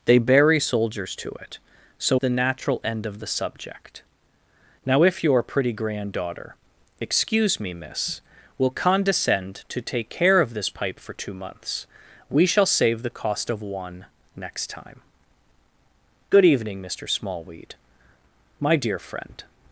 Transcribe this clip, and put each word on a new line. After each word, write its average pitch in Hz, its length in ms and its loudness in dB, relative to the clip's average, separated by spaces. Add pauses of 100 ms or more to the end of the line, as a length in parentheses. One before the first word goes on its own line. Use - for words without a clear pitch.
They 123 120 8
bury 139 420 6
soldiers 110 580 -2
to - 140 -8 (100)
it, - 180 -18 (380)
so - 240 2
the 131 140 2
natural 127 540 0
end 110 220 -4
of 104 140 -6
the 107 80 -10
subject. - 720 -8 (840)
Now, 135 180 6
if 180 200 2
your 131 200 4
pretty 123 280 0
granddaughter 104 840 -4 (440)
excuse - 600 0
me, 92 140 -6
miss - 480 -8 (360)
will 131 140 2
condescend 180 960 0
to 123 140 -6
take 117 280 -4
care 185 300 2
of 117 140 0
this 104 140 -4
pipe - 320 -6
for - 140 -14
two - 200 -10
months, - 520 -10 (420)
we 156 180 4
shall 190 200 4
save 117 380 2
the 120 60 -4
cost - 420 -4
of 107 100 -4
one 95 440 -8 (300)
next - 320 -10
time. - 340 -16 (1300)
Good 196 140 8
evening, 110 360 4
Mister - 240 -10
Smallweed!" 87 680 -8 (840)
"My 151 160 2
dear 110 220 -2
friend!" - 460 -12 (280)